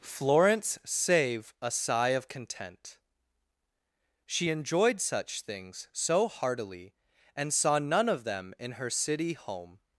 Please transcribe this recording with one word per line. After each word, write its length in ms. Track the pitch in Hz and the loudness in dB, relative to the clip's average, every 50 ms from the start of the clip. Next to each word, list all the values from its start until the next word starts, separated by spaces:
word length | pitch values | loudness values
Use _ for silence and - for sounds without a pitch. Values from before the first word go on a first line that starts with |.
Florence 760 | - - - - 139 135 143 156 180 202 220 220 - - - - _ | -14 -14 -10 -2 2 6 6 8 8 6 4 2 0 -4 -6 -6 _
save 680 | - - - - - 180 165 143 123 120 113 110 - _ _ | -4 -2 -2 2 4 4 4 4 2 -2 -4 -6 -12 _ _
a 80 | 120 120 | -6 -4
sigh 400 | - - - - 120 117 123 127 | -4 -2 -2 0 2 2 4 2
of 180 | 131 131 123 | 2 0 -2
content. 720 | _ - 131 117 _ - - 98 90 90 _ - - - _ _ _ _ _ _ _ _ _ _ _ _ _ _ _ _ _ _ _ _ _ _ _ _ _ _ | _ -12 -12 -10 _ -10 -12 -12 -12 -14 _ -20 -20 -20 _ _ _ _ _ _ _ _ _ _ _ _ _ _ _ _ _ _ _ _ _ _ _ _ _ _
She 240 | - - - 175 165 | -6 -4 -2 0 0
enjoyed 500 | 156 156 147 123 156 175 214 240 240 185 | -2 -2 -2 0 2 4 4 4 2 0
such 440 | - - - 104 92 - - - | -4 -2 -2 -4 -4 -6 -10 -10
things 460 | - - 104 98 92 92 90 - - _ | -10 -10 -10 -10 -10 -14 -14 -16 -16 _
so 340 | _ - - - 165 185 226 | _ -6 0 2 2 2 2
heartily, 680 | 220 - - - 127 127 120 110 98 95 90 90 98 _ _ _ _ _ _ _ _ _ | 0 -2 -4 -2 -2 -2 -2 -6 -8 -10 -12 -14 -18 _ _ _ _ _ _ _ _ _
and 160 | 143 143 151 | -6 -4 -2
saw 260 | 147 - - 156 147 147 | 0 2 2 4 2 2
none 300 | 147 143 160 196 233 233 | 2 2 2 2 4 2
of 160 | 196 131 113 | 0 0 -2
them 300 | 113 101 95 92 92 - _ | -4 -4 -4 -6 -10 -14 _
in 140 | 120 123 | -12 -12
her 160 | 120 107 131 120 | -8 -6 -6 -4
city 460 | - - - - 151 151 165 170 160 | -2 -2 -2 -2 -2 -2 -2 -4 -4
home. 460 | - - - 98 90 87 87 87 - _ _ _ | -6 -8 -10 -10 -10 -10 -14 -18 -20 _ _ _